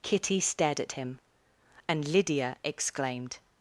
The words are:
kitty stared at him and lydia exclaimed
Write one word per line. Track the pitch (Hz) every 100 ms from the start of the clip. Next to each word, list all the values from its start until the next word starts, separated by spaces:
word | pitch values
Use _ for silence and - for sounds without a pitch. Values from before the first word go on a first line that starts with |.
kitty | - 202 - 190
stared | - - 156 139
at | -
him | - 127 131 _ _ _ _ _ - -
and | 156 147
lydia | 180 185 147 127 -
exclaimed | 147 - - - 131 123 123 - _ _